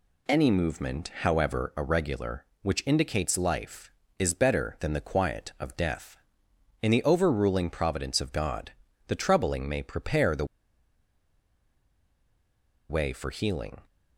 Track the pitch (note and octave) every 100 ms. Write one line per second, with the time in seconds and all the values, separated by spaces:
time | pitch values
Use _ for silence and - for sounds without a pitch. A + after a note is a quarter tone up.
0 | _ _ - D#3 C#3+ F#2 E2+ D2+ C2+ C2+
1 | - - F#2 D#2+ D2 B1+ C2 - D2+ E2
2 | D2 C2+ A#1+ A#1+ _ _ G2 F2+ - D3+
3 | D#3+ G#2+ F2 - F2+ C#2 - - - _
4 | _ _ F#2+ - C3 F2+ A1+ - D#2 D2
5 | - F#2+ F2+ G#1+ - _ C2+ - E2 -
6 | - - _ _ _ _ _ _ A2 A#2
7 | C#3+ F3 F#3 G#2+ G2+ F#2 E2+ - E2 D2
8 | C2+ - C2+ D#2 D2+ A1 - - _ _
9 | - - - F#3+ D#2+ C2+ C2+ D2 - -
10 | - D#3 A2 D2 D2 _ _ _ _ _
11 | _ _ _ _ _ _ _ _ _ _
12 | _ _ _ _ _ _ _ _ _ D#2
13 | C#2+ - C2+ - G#2+ E2 G#1 - _ _
14 | _